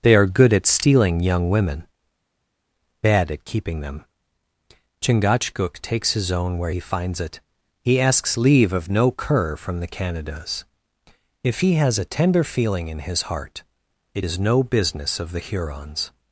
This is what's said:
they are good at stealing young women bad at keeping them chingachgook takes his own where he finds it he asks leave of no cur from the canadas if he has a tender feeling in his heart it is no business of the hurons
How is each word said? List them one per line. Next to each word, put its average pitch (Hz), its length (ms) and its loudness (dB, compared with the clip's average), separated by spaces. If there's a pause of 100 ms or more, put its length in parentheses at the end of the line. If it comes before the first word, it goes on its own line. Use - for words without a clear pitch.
they 113 120 8
are 101 100 6
good 110 260 6
at 98 140 2
stealing 107 540 2
young 90 320 0
women 87 340 -2 (1160)
bad 101 300 2
at 73 100 -10
keeping 85 380 -6
them 73 240 -10 (960)
chingachgook 104 800 0
takes - 320 -4
his 92 180 -2
own 90 280 -2
where 85 120 -2
he 85 100 -4
finds 90 440 -4
it - 180 -8 (400)
he 127 220 2
asks - 340 0
leave 120 380 4
of 87 160 -4
no 117 220 4
cur 85 440 -2
from 87 240 -6
the 85 80 -6
canadas 80 760 -8 (760)
if 123 200 -2
he 185 140 2
has 131 260 2
a - 160 -8
tender 175 260 2
feeling 101 460 -2
in 80 100 -8
his 85 320 -6
heart - 320 -8 (500)
it 95 140 -4
is 85 160 -4
no 117 240 2
business 95 560 -2
of 87 140 -8
the 87 100 -6
hurons 76 680 -8 (200)